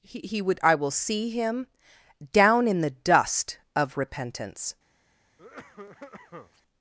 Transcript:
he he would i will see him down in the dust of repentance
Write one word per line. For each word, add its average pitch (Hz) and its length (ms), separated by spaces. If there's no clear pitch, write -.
he - 200
he 214 160
would 185 240
i 165 120
will 143 160
see 220 380
him 233 380
down 226 360
in 185 140
the 151 80
dust - 680
of 147 220
repentance 120 760